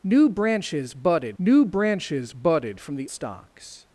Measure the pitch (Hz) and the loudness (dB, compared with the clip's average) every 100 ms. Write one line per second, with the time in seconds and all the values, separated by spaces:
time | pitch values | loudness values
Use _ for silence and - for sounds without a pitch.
0 | 190 254 302 196 220 220 - 151 127 131 | 2 4 4 2 -2 -2 -4 -6 -8 -2
1 | 175 170 120 101 185 277 233 196 214 202 | 0 0 -2 -2 4 6 4 2 0 -2
2 | - 143 117 123 147 160 120 95 - 139 | -4 -6 -6 -2 2 2 -2 -10 -10 -8
3 | 135 - 120 90 - - - - _ | -8 -10 -10 -12 -18 -20 -20 -20 _